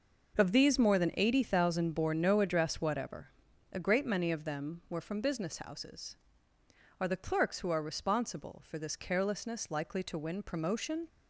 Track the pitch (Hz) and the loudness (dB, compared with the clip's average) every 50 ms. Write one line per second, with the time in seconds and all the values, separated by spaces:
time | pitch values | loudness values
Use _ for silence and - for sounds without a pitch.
0 | _ _ _ _ _ _ - - 202 180 190 262 269 285 254 269 240 208 202 185 | _ _ _ _ _ _ 2 4 4 6 6 6 6 6 6 6 6 6 6 4
1 | 175 170 - - 196 226 240 269 247 - - 180 175 175 165 175 170 165 156 160 | 4 2 2 2 2 2 2 2 2 2 2 4 4 4 2 2 0 0 0 0
2 | 156 160 156 160 170 185 202 214 202 175 180 170 160 156 - - 165 156 147 143 | 0 0 0 2 2 4 4 4 2 2 2 0 0 0 -2 -2 -2 -2 -2 -2
3 | 131 - - 151 139 - _ - _ _ - _ _ _ - 190 160 190 208 269 | -6 -8 -10 -14 -14 -16 _ -20 _ _ -20 _ _ _ -8 -4 2 2 2 2
4 | - - 208 180 175 170 165 151 151 160 143 143 143 151 170 170 - - 180 165 | 2 0 0 0 0 0 -2 -2 -4 -6 -6 -4 -6 -6 -8 -10 -10 -6 -6 -6
5 | - - 208 208 208 277 285 240 202 156 - - - - 143 - - - - - | -4 -4 -6 -2 0 -2 -2 -2 -4 -6 -6 -8 -10 -12 -12 -12 -12 -14 -12 -14
6 | - - - _ _ _ _ _ _ _ _ _ _ _ _ _ - - - _ | -14 -14 -14 _ _ _ _ _ _ _ _ _ _ _ _ _ -20 -20 -8 _
7 | 190 175 185 - - - 370 392 269 - - - - 180 165 156 151 156 - - | -2 -2 -2 -4 -2 -2 2 2 2 2 0 -6 -2 0 0 0 -2 -4 -8 -4
8 | - 190 202 240 233 - - 147 - - - - - - - 156 156 151 - - | 0 0 0 0 0 -2 -6 -10 -10 -12 -14 -16 -14 -10 -8 -8 -6 -6 -8 -10
9 | - - 185 185 196 202 202 - - 226 233 220 - - 160 151 165 - - 190 | -4 -2 0 0 0 0 -2 -4 -6 -8 -8 -8 -6 -4 -4 -4 -4 -2 -4 -6
10 | 185 - - 160 147 160 175 202 - - - 165 160 170 220 233 - - 311 330 | -4 -4 -6 -6 -4 -4 -6 -6 -6 -6 -4 -2 -2 -2 -2 -2 -2 -4 -4 -4
11 | 339 - _ _ _ | -4 -8 _ _ _